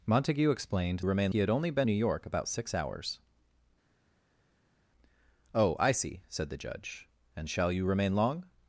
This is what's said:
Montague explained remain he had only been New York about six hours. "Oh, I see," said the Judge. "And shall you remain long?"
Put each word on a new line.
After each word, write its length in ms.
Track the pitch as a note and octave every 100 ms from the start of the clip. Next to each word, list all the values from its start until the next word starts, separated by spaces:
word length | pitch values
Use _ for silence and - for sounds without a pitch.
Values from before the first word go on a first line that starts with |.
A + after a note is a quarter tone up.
Montague 460 | - A#2 C#3 D3 D3+
explained 480 | C3+ - F#2+ F2 F2+
remain 300 | F#2 G2 G2
he 100 | G#2
had 100 | G2
only 200 | B2 E3+
been 180 | C#3 B2+
New 60 |
York 340 | G#2 A2 D#2+ E2
about 220 | D#2+ -
six 260 | - -
hours. 460 | F2+ C#2 G1+ - - _ _ _ _ _ _ _ _ _ _ _ _ _ _ _ _ _ _ _ _ _ _ _
"Oh, 240 | A2+ G2+ D2+
I 120 | B2
see," 320 | - D2 F2+ _
said 220 | - D2+
the 80 | -
Judge. 520 | - - - - - _ _ -
"And 120 | D#2+
shall 220 | - F2
you 140 | F#2
remain 300 | F#2 G2 G2
long?" 320 | G2 A#2 D#3+ - _